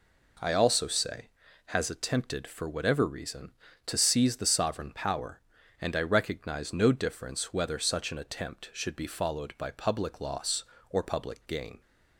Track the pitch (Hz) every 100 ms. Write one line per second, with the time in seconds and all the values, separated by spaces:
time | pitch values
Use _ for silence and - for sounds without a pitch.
0 | _ _ _ - 85 85 123 - - -
1 | - - - _ - - - 92 - 85
2 | - 131 - 69 - - 82 78 90 147
3 | 92 67 - 67 - _ - - - 117
4 | - 120 127 120 101 - 82 78 76 -
5 | 101 82 64 - _ _ _ _ 85 82
6 | 82 104 - 87 - 73 76 85 113 131
7 | 82 - 64 69 - 95 82 76 - 95
8 | - 76 71 - 76 - - - - 76
9 | 78 - 85 76 71 - 67 - 107 110
10 | 87 - 71 69 - - - - _ 95
11 | - 80 - - - 80 60 - _ _
12 | _